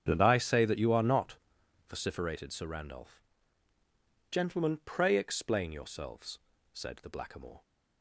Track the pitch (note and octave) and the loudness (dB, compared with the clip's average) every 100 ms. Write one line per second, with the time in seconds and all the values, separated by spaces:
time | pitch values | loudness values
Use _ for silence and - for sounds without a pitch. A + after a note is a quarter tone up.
0 | - E2 G#2 B2 - A#2+ A2+ G2+ A2+ A2+ | 0 6 6 6 4 4 4 4 4 4
1 | A2+ C3 - - _ _ _ _ _ - | 4 2 0 -14 _ _ _ _ _ -6
2 | G2 F2+ E2+ D#2 C#2 - E2 D#2+ D2+ C2 | -4 -2 -4 -4 -10 -10 -8 -8 -10 -12
3 | A#1+ - _ _ _ _ _ _ _ _ | -16 -20 _ _ _ _ _ _ _ _
4 | _ _ _ F3+ F3 F3 D#3+ D#3 - - | _ _ _ -2 -2 0 0 -2 -6 0
5 | F#3 C#3+ - - - G#2+ E2+ D2+ C2+ - | 2 2 0 -6 -2 -2 -2 -8 -10 -10
6 | C#2 A1+ - - _ _ _ - - - | -10 -10 -16 -16 _ _ _ -12 -10 -10
7 | - C#2 - - B1+ - _ _ _ _ | -10 -10 -10 -14 -16 -18 _ _ _ _